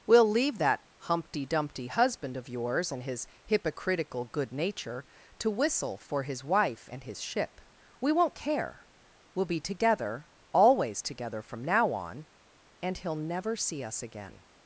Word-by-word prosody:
We'll 230 -1 +9
leave 250 +7 +2
that - - +2
humpty 165 -4 -2
dumpty 145 -5 -2
husband 210 - +1
of 130 -2 -8
yours 125 +7 -1
and 125 -2 -6
his 130 -3 -4 0.2
hypocritical 165 - -1
good 130 +1 -4
nature 135 - -4 0.3
to 220 - +1
whistle 285 +9 +1
for 140 -3 -4
his 135 -2 -6
wife 175 - +2
and 125 +2 -11
his 130 - -10
ship. - - -3 0.4
We 290 +3 +3
won't 340 -1 +4
care. 300 0 -3 0.5
We'll 190 0 0
be 170 -2 -1
together, 175 - +1 0.2
always 195 - +6
together 115 -3 -6
from 120 +1 -11
now 215 - +4
on, 155 +1 -7 0.5
and 185 +1 -3
he'll 165 -4 -4
never 180 +8 -3
see 155 -9 -1
us 110 0 -4
again." 105 -5 -13
155 Hz, 155 wpm, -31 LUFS, 125-210 Hz, 0.5 s, We'll